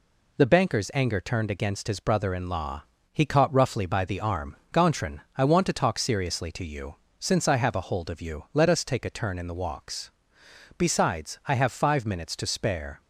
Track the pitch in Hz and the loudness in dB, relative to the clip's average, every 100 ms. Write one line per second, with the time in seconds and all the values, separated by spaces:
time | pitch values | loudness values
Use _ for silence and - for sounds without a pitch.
0 | _ _ _ - 135 175 190 113 98 139 | _ _ _ 2 6 6 4 0 0 0
1 | 127 101 - 117 104 101 104 101 - 98 | 0 0 -2 -2 -2 -2 -2 -2 -4 -2
2 | - 107 98 90 90 87 76 69 - _ | 0 2 0 -2 -4 -4 -4 -8 -14 _
3 | _ - 151 143 127 131 131 117 92 95 | _ -2 2 4 6 4 4 2 0 0
4 | 92 92 107 90 71 - _ 165 170 - | 0 -2 0 -2 -4 -14 _ 4 4 2
5 | 78 71 _ - 135 170 185 - 131 - | -4 -8 _ 0 4 4 2 0 0 0
6 | - 104 90 - 82 - 85 73 67 - | -2 -2 -2 -4 -8 -8 -10 -8 -12 -14
7 | _ _ - 185 160 135 123 95 - 95 | _ _ 0 0 2 2 2 -2 -4 -6
8 | 82 85 82 76 - 143 170 165 - 123 | -4 -8 -8 -10 -4 2 4 2 0 -4
9 | 98 - 107 90 87 85 87 69 - - | -4 -4 -4 -4 -6 -6 -6 -8 -12 -12
10 | - _ _ _ - - - - 175 - | -12 _ _ _ -20 -20 -20 -2 0 2
11 | 165 85 76 - - 123 127 - 147 147 | 0 0 -10 -12 -2 0 0 2 0 2
12 | 107 90 82 - 107 - 117 85 73 69 | -2 -4 -6 -8 -6 -4 -2 -4 -6 -14